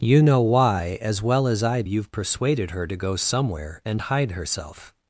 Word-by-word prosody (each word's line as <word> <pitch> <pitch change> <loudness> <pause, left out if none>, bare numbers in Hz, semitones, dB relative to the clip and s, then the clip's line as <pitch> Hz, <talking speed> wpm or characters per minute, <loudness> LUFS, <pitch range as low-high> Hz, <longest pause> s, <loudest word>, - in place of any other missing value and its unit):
"You 140 +6 +7
know 140 -4 +6
why 110 -7 +3
as 110 -2 -3
well 130 +4 +2
as 110 -3 0
I 115 +1 0
you've 105 +1 -4
persuaded 110 - -1
her 90 -1 -6
to 95 - -7
go 95 +1 -4
somewhere 90 - -2
and 110 0 -3
hide 135 -1 -1
herself. 90 -4 -7
110 Hz, 190 wpm, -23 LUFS, 95-125 Hz, -, You